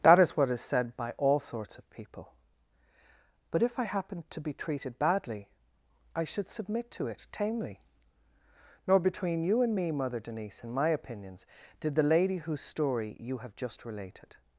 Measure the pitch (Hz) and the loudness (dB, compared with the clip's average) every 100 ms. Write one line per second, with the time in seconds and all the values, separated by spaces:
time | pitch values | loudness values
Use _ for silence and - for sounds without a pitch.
0 | 156 175 175 - 131 123 - 131 120 - | 12 10 8 4 0 0 0 0 -2 -6
1 | 120 - 139 143 - 117 104 - _ - | -8 0 2 2 0 -8 -8 -12 _ -16
2 | 104 - 92 _ _ _ _ _ _ _ | -14 -14 -16 _ _ _ _ _ _ _
3 | _ - _ _ _ - 240 - 220 196 | _ -20 _ _ _ 0 0 0 -4 -4
4 | - 175 - - 151 - - 147 131 120 | -6 -10 -8 -8 -6 -6 -4 -4 -6 0
5 | 151 190 - 107 101 _ _ _ _ _ | 2 2 -2 -10 -10 _ _ _ _ _
6 | _ - 160 - 185 - 202 208 - - | _ -6 -4 -4 -4 -6 -4 -4 -6 -6
7 | 127 - - - 208 233 135 95 _ _ | -4 -6 -14 -4 -2 -2 -6 -10 _ _
8 | _ _ _ _ _ _ - - - 190 | _ _ _ _ _ _ -20 -10 4 4
9 | 180 - 180 165 165 226 240 208 170 147 | 4 0 -2 0 2 2 2 2 0 0
10 | 131 117 110 113 107 - 117 127 156 156 | -2 -4 -6 -8 -6 -8 -6 0 0 0
11 | - 107 98 92 - - - _ 156 143 | -4 -10 -10 -12 -14 -16 -20 _ 0 2
12 | 147 160 185 185 160 147 - - 147 123 | 4 4 4 -2 -4 -4 -4 -2 0 0
13 | 110 - 117 127 120 - 123 - 120 107 | -4 -8 -6 -6 -8 -8 -8 -6 -8 -8
14 | 95 - - - _ | -10 -14 -20 -20 _